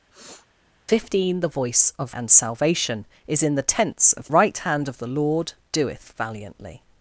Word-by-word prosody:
Fifteen 195 -5 -1
The 170 -6 -5
voice 125 -3 +2
of 135 -3 -9
and 120 -3 -10
salvation 120 0 +4 0.2
is 155 0 -1
in 150 -2 -1
the 135 - -2
tents - - +4
of - - -17
right - - +2
hand 145 -2 -3
of 125 - -15
the 115 - -11
LORD 150 +5 -4 0.2
doeth 150 -6 -5
valiantly. 110 -3 -12
140 Hz, 155 wpm, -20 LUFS, 120-155 Hz, 0.2 s, salvation